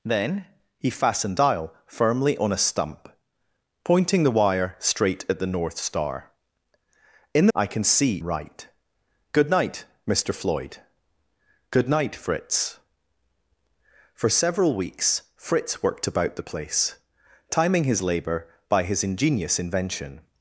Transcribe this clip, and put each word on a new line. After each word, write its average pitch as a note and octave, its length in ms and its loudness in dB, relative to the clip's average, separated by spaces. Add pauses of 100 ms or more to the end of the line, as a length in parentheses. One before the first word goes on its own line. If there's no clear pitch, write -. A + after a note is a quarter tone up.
Then A#2 420 0 (340)
he C3+ 100 0
fastened A2 500 0
dial G#2 340 0 (120)
firmly B2+ 520 0
on G2+ 140 0
a F#2 60 0
stump, - 520 -4 (720)
pointing F3+ 400 2
the C3 80 4
wire F#2+ 480 2
straight - 500 0
at F#2 100 0
the F#2 80 -2
North E2+ 300 -4
Star. C#2+ 520 -6 (1040)
"In E3+ 220 6
I G2+ 120 2
can G#2+ 180 -4
see A2+ 380 2
right. D#2 440 -6 (680)
Good D3+ 160 4
night, E3+ 360 0 (200)
Mister - 260 0
Floyd." D2+ 460 -4 (920)
"Good B2+ 200 2
night, D3 260 0
Fritz." - 640 -4 (1400)
For - 140 0
several F3 480 2
weeks - 460 -4 (120)
Fritz - 480 -2
worked - 240 -2
about F2 300 -2
the - 120 -10
place - 460 -4 (540)
timing E3+ 360 2
his A#2+ 160 2
labor E2+ 460 -2 (200)
by F#2+ 160 2
his G2 220 -2
ingenious G2 540 0
invention. F2 640 -6 (200)